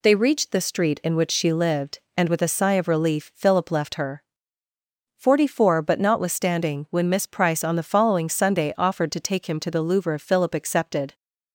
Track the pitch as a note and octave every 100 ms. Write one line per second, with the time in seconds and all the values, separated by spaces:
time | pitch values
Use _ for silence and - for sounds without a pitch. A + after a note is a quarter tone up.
0 | A3 G#3 B3 D4+ - F#3+ - - E3 D3
1 | E3 E3 E3 - E3+ D#3+ E3+ D3 C#3 -
2 | _ - E3+ E3+ E3+ - G3 F#3+ E3+ D#3
3 | D#3+ D3+ - _ G3+ F#3+ - D#3 D3 -
4 | C#3 C#3+ _ _ _ _ _ _ _ _
5 | _ _ B3+ C#4+ D4 - G#3 D#3+ D#3 E3+
6 | G3+ - F3 - F#3 F3 E3 C#3+ C#3+ F3
7 | F3 F#3+ - - F3+ D#3+ D#3+ E3+ D#3+ G3+
8 | A3+ F#3 D#3+ - G3 F#3+ D3 - F3+ -
9 | D#3+ E3+ - F#3+ - D#3 E3+ D#3+ D#3+ G3
10 | F3 D3+ - F#3 E3+ D#3+ - F3 E3 D3+
11 | C#3 _ _ _ _